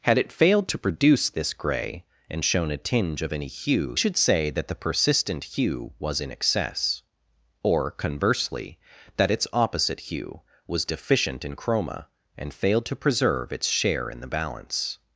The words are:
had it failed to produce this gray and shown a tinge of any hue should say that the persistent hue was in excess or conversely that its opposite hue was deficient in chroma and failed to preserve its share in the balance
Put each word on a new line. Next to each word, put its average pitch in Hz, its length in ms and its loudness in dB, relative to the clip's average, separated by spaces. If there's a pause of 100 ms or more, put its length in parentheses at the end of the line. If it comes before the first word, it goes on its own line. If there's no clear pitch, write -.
had 113 160 4
it - 140 0
failed 196 380 6
to - 100 -4
produce 127 500 4
this - 240 -4
gray 64 520 -4 (240)
and 80 140 -4
shown 85 280 2
a 73 60 -2
tinge 85 440 0
of 76 120 -4
any 73 140 -4
hue 76 500 -2
should 202 200 0
say 80 340 2
that 76 180 -4
the - 80 -4
persistent - 680 -2
hue 65 560 -2
was 73 220 -2
in 67 100 -6
excess - 720 -2 (640)
or 76 280 2
conversely 76 880 -2 (400)
that 98 140 4
its - 200 0
opposite - 600 0
hue 76 300 -8 (240)
was 82 200 -2
deficient 80 580 0
in 73 120 -6
chroma - 500 -2 (320)
and 73 160 -6
failed 107 320 2
to 135 100 -4
preserve 110 560 0
its - 160 -4
share 65 420 0
in 60 120 -10
the 65 60 -10
balance 64 720 -6 (160)